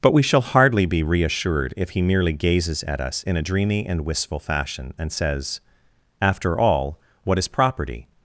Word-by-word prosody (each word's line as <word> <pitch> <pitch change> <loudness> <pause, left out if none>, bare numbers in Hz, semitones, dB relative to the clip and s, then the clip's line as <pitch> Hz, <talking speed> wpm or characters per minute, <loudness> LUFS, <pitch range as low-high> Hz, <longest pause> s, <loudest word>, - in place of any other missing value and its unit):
But - - +6
we 150 -2 +6
shall 135 0 +5
hardly 125 -5 +5
be 85 -2 0
reassured 80 -3 0
if 90 -2 -4
he 90 - -2
merely 90 -2 +2
gazes 85 0 0
at 70 -1 -5
us 65 -1 -4
in 90 -2 -2
a - - -1
dreamy 100 +5 -1
and 85 -5 -4
wistful 80 -1 -3
fashion 65 +1 -5
and 80 -1 -6
says, 70 -4 -3 0.6
"After 95 -3 +1
all, 70 +4 +2 0.3
what 95 -1 +1
is 90 -1 0
property? 95 - -1
85 Hz, 180 wpm, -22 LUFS, 75-95 Hz, 0.6 s, But